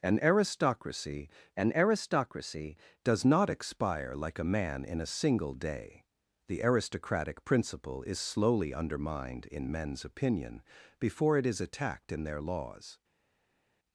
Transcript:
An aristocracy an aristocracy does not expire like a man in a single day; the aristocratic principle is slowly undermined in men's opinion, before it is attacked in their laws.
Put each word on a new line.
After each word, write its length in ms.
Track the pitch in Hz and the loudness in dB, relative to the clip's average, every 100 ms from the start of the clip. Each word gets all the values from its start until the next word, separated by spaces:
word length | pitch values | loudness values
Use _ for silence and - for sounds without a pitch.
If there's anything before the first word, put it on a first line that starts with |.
An 160 | - 104 | 4 4
aristocracy 1040 | 123 101 98 - 147 117 - 65 76 71 73 - - - | 4 4 2 2 0 0 -6 -8 -6 -8 -10 -18 -10 0
an 160 | 104 165 | 2 4
aristocracy 1000 | 196 214 - 160 123 - - 78 76 78 - _ | 4 2 2 0 0 -8 -10 -8 -10 -12 -20 _
does 200 | - 110 | 2 6
not 240 | 127 160 202 | 8 6 4
expire 680 | - - - 104 78 64 | 0 -8 -2 -2 -2 -4
like 240 | 69 78 - | -4 -6 -2
a 60 | |
man 400 | 85 104 87 67 | 0 0 0 -4
in 160 | 67 82 | -4 -4
a 60 | 80 | -4
single 480 | - 156 117 73 | 0 2 2 0
day; 500 | 65 78 67 50 - _ _ _ _ - | -4 -6 -6 -10 -20 _ _ _ _ -8
the 140 | 92 | 0
aristocratic 840 | 120 123 - 98 - 90 76 76 | 2 2 0 -8 -2 -2 -2 -8
principle 580 | - 131 - 71 - 65 | 2 4 4 -6 -8 -8
is 160 | - 92 | -6 -6
slowly 560 | - - 107 117 78 | -4 2 4 4 0
undermined 720 | 67 82 73 76 73 64 62 - | -2 -2 -2 -2 -4 -6 -10 -10
in 240 | 76 67 | -8 -4
men's 340 | 80 76 67 | -4 -4 -6
opinion, 580 | - - 135 98 60 57 _ - - _ | -10 -2 0 0 -2 -12 _ -20 -20 _
before 380 | 117 - 156 147 | -4 2 2 4
it 100 | 127 | 2
is 140 | 95 | -2
attacked 500 | 90 - 135 73 - | -6 -4 -6 -6 -6
in 140 | 78 | -4
their 160 | 78 76 | -4 -4
laws. 580 | 76 90 62 50 - - _ _ _ _ _ _ _ _ _ | -4 -4 -6 -12 -18 -20 _ _ _ _ _ _ _ _ _